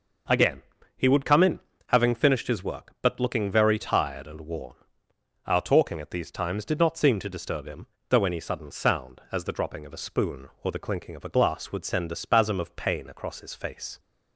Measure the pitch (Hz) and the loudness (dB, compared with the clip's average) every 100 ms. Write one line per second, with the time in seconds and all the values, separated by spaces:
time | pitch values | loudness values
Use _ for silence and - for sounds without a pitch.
0 | _ _ - 127 104 67 _ _ _ _ | _ _ 0 2 2 0 _ _ _ _
1 | 131 139 - 147 180 110 _ _ _ 123 | 4 4 4 6 6 2 _ _ _ 4
2 | 120 117 143 131 - 110 92 69 - _ | 4 4 4 2 0 -2 -4 -8 -14 _
3 | 101 - 123 117 101 107 107 110 - 98 | -2 0 -2 0 2 4 4 2 2 0
4 | 73 69 71 78 78 80 64 - _ _ | 0 -6 -12 -12 -8 -8 -8 -16 _ _
5 | _ _ _ _ - 90 - 143 - 80 | _ _ _ _ 0 0 4 4 4 -6
6 | 73 90 82 - 85 101 - 151 165 - | -6 -8 -6 -4 -2 -2 -4 0 0 4
7 | 147 104 98 90 - 80 71 73 - _ | 2 2 -2 -8 -6 -6 -6 -12 -14 _
8 | _ 120 98 85 - 82 73 - 127 82 | _ 2 4 -2 -4 -8 -6 -2 0 0
9 | 64 65 - 92 87 - 85 78 76 80 | -4 -18 -6 -4 -4 -4 -4 -4 -12 -12
10 | - - 95 67 67 _ 92 - - 95 | -6 -2 -2 -4 -16 _ -4 -4 -4 -6
11 | - 78 87 127 95 78 - 98 - 98 | -6 -12 -2 2 2 0 -8 -8 -4 -4
12 | 85 82 - 117 107 95 85 - - 82 | -2 -6 2 2 2 -2 -4 -4 -4 -4
13 | 67 - 87 - - - 80 67 - - | -8 -10 -10 -10 -16 -10 -10 -10 -16 -16
14 | _ _ _ | _ _ _